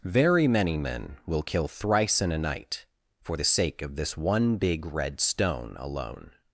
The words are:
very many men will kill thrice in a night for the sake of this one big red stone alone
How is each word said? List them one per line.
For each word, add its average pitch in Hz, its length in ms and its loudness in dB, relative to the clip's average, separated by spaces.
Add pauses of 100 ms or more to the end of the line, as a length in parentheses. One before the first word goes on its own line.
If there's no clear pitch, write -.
very 151 440 4
many 98 300 4
men 64 400 -4 (100)
will 78 160 0
kill 82 240 0
thrice 107 540 0
in 92 100 0
a 80 60 0
night - 480 -4 (360)
for 82 160 -4
the 73 80 -4
sake - 380 0
of 73 140 -8
this 78 200 -4
one 107 420 2
big 85 280 0
red 73 340 -4
stone 62 580 -2
alone 65 540 -8 (220)